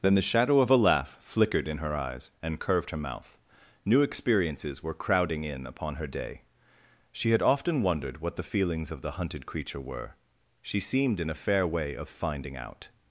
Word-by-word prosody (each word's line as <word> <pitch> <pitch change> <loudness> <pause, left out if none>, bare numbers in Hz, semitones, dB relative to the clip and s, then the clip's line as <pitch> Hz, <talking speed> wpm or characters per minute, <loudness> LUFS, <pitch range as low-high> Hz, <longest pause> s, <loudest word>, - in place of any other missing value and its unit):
Then 95 +1 +5
the 95 - +5
shadow 120 +8 +5
of 130 -2 +4
a 130 - +9
laugh 120 -4 +4
flickered - - +1
in 75 -1 -3
her 75 -1 -3
eyes 65 -4 -5
and 80 -1 -4
curved - - 0
her - - -5
mouth. 70 -5 -8 0.5
New 120 +8 +6
experiences 85 - +1
were 80 0 -4
crowding 90 -4 +1
in 70 -4 -6
upon 65 - -6
her - - -5
day. - - -7 0.7
She 115 - 0
had 115 - +5
often 140 -1 +3
wondered 80 -4 -1
what 85 +3 -4
the - - -4
feelings 85 -6 -1
of - - -7
the - - -4
hunted - - -6
creature 70 - -6
were. 65 -2 -8 0.5
She 100 - -2
seemed 130 -1 +2
in 80 -2 -2
a 80 - -3
fair 95 +3 +2
way 80 -4 -2
of - - -8
finding 70 -3 -5
out. 60 -2 -11
80 Hz, 195 wpm, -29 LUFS, 75-105 Hz, 0.7 s, a